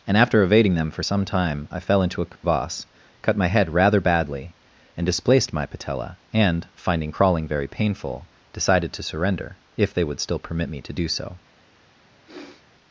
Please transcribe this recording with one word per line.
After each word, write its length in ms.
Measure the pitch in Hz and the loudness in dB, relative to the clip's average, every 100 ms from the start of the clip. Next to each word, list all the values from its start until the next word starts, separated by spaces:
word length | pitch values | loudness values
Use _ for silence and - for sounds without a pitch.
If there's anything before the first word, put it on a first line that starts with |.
| - | 2
And 100 | 101 | 2
after 260 | 120 110 | 4 4
evading 320 | 92 107 107 | 6 6 4
them 140 | 85 80 | 2 -2
for 140 | 82 | -4
some 240 | 80 101 | -4 -2
time 420 | 95 95 87 73 73 | 0 0 -2 -4 -8
I 80 | 90 | -8
fell 240 | - 98 | 0 2
into 180 | 90 - | 2 -2
a 60 | 85 | -8
crevasse, 600 | - 87 76 76 - - _ _ _ | -4 -2 -2 -2 -10 -14 _ _ _
cut 140 | - 107 | -2 0
my 100 | 87 | 2
head 240 | 107 85 | 2 2
rather 300 | 80 98 104 | 4 4 4
badly, 540 | 90 85 76 69 82 _ _ _ _ - | 2 2 0 -6 -12 _ _ _ _ -4
and 80 | |
displaced 480 | 87 87 - 131 - | -2 -2 2 2 2
my 140 | 82 71 | -4 -6
patella, 500 | - - 65 65 87 _ | -8 -8 -6 -8 -12 _
and, 340 | 110 101 85 - | 0 2 0 -6
finding 380 | _ - 85 78 | _ -2 -2 -4
crawling 380 | - 95 85 78 | 2 2 2 -2
very 200 | 76 69 | -4 -4
painful, 600 | - 107 95 69 64 85 _ _ | -2 -2 -2 -8 -10 -12 _ _
decided 400 | - - 92 82 | -4 2 2 0
to 80 | - | -8
surrender, 560 | 82 78 95 92 - 90 _ - | -10 -2 -2 -2 -6 -16 _ -2
if 160 | 101 | 0
they 120 | - | 0
would 160 | 78 71 | -2 -4
still 180 | - 82 | -6 -6
permit 320 | - 82 76 | -4 -4 -4
me 120 | 73 | -6
to 100 | - | -10
do 160 | 73 85 | -6 -4
so. 300 | - - 87 _ _ _ _ _ _ _ _ _ - - - _ _ _ | -6 -10 -14 _ _ _ _ _ _ _ _ _ -20 -18 -20 _ _ _